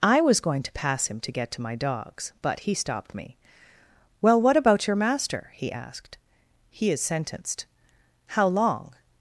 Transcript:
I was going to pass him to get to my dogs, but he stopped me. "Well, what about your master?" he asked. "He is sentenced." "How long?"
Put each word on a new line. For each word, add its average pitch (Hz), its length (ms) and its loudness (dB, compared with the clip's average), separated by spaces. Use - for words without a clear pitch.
I 233 160 6
was 302 200 6
going 139 240 -2
to - 100 -10
pass 135 360 -2
him 110 120 -8
to 127 120 -8
get 120 200 -6
to 123 100 -10
my 117 140 -6
dogs, 123 640 -6
but 143 200 -4
he 208 140 -2
stopped - 400 -6
me. 95 220 -12
"Well, 226 200 6
what 262 140 4
about 240 320 4
your 208 80 0
master?" 214 600 -4
he 120 180 -6
asked. 120 480 -14
"He 214 220 -2
is 139 100 -2
sentenced." - 640 -6
"How 202 200 2
long?" 185 460 0